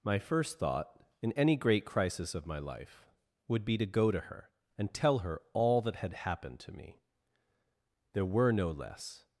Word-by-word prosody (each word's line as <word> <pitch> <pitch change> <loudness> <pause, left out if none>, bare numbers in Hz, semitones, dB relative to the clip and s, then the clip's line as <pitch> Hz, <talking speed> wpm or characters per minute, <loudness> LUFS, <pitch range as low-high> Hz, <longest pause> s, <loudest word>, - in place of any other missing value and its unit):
"My 100 -1 +2
first 160 +9 -1
thought, - - -3 0.2
in 115 - 0
any 150 +2 +5
great 115 -7 +3
crisis 90 -2 -1
of - - -7
my 80 -2 -6
life, 70 -3 -11 0.4
would 115 -2 0
be 110 +1 +1
to 110 - +1
go 110 +2 +3
to 95 -6 0
her, - - -15 0.3
and 105 -1 -4
tell 145 0 +3
her 80 -6 -6
all 120 +1 +5
that 115 -1 -3
had - - -6
happened - - -6
to - - -15
me." - - -17 1.1
There 100 -2 0
were 120 +6 +4
no 95 -7 +1
less 70 -3 -11
110 Hz, 185 wpm, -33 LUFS, 95-120 Hz, 1.1 s, any